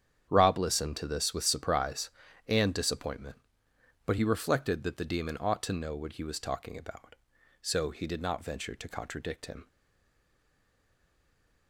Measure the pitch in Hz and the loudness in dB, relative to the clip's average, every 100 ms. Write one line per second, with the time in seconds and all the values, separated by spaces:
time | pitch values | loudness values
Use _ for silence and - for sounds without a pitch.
0 | _ _ _ 98 92 92 85 - 73 73 | _ _ _ 8 8 8 0 2 0 -4
1 | 76 73 - 80 - 73 - 76 67 - | -4 -2 -2 0 0 0 2 2 0 -4
2 | - - - - - 110 104 90 - - | -10 -12 -20 -18 0 4 4 2 -2 -2
3 | - 65 69 - _ _ _ _ _ _ | -4 -6 -10 -14 _ _ _ _ _ _
4 | - 107 110 107 - 147 - 82 87 - | -2 2 2 2 2 2 2 0 -2 -4
5 | 82 85 80 78 101 110 - 90 80 76 | -2 -2 -2 -2 -2 0 -2 -2 -2 -4
6 | 76 - 78 73 - 67 - - - - | -6 -6 -6 -4 -4 -4 -4 -10 -12 -14
7 | - - _ _ _ _ - 90 76 - | -20 -20 _ _ _ _ -2 0 0 -4
8 | 80 82 90 82 - 69 - - - - | -4 -2 -2 -2 -4 -6 -8 -8 -8 -8
9 | - - - - - - - _ _ _ | -6 -6 -6 -8 -10 -12 -14 _ _ _
10 | _ _ _ _ _ _ _ _ _ _ | _ _ _ _ _ _ _ _ _ _
11 | _ _ _ _ _ _ | _ _ _ _ _ _